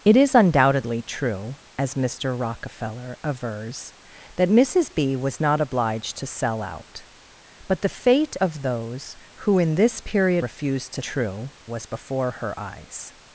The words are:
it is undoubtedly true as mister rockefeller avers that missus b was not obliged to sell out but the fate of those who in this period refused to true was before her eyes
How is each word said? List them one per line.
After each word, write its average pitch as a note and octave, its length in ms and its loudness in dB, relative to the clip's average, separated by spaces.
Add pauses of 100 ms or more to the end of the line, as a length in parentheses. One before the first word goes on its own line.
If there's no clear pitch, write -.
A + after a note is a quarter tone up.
it G#3+ 140 8
is C#4 160 6
undoubtedly C#3 680 4
true A2+ 540 -4 (200)
as C#3 180 -2
mister C3 400 -2
rockefeller A#2+ 880 -8
avers A#2 720 -6 (420)
that F3+ 140 2
missus C4 400 4
b C3+ 260 0
was C3 240 -4
not D3+ 220 2
obliged A2+ 560 -2
to - 80 -8
sell A2+ 380 -4
out F2 400 -12 (640)
but - 160 0
the G3+ 60 0
fate C#4 500 2
of D#3 240 -2
those A#2+ 540 -4 (260)
who G3 160 4
in D#3+ 160 2
this G#3+ 260 2
period F3+ 440 2
refused C3+ 540 -4
to B2+ 80 -6
true A#2 540 -4 (120)
was A#2 220 -8
before B2+ 540 -4
her G#2+ 180 -6
eyes - 560 -14 (200)